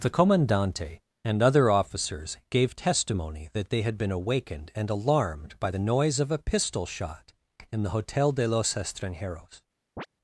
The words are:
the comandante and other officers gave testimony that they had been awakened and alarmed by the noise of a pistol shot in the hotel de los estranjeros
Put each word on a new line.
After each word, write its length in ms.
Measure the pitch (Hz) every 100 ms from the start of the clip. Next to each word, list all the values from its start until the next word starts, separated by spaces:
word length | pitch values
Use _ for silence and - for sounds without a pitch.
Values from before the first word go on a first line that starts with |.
the 80 | -
comandante 880 | - 185 190 127 101 98 - 78 80 _ _
and 200 | 113 107
other 260 | 123 143 120
officers 680 | 101 - 98 - 78 78 - _
gave 260 | 127 127
testimony 760 | - 180 - - 104 80 76 78
that 160 | 107 98
they 140 | 117
had 160 | 113 107
been 100 | 104
awakened 640 | 92 92 135 - 87 78
and 160 | - 107
alarmed 640 | 104 113 151 98 76 76 -
by 100 | 98
the 180 | 95
noise 360 | 104 127 151 127
of 100 | 143
a 80 | 156
pistol 460 | - 214 - 104
shot 480 | 87 - 85 78 _ _ _ - -
in 100 | 110
the 120 | 101
hotel 380 | 110 104 139 147
de 160 | 135 117
los 280 | 113 110
estranjeros 880 | 104 98 - 98 85 98 87 - - _ _ _ - - _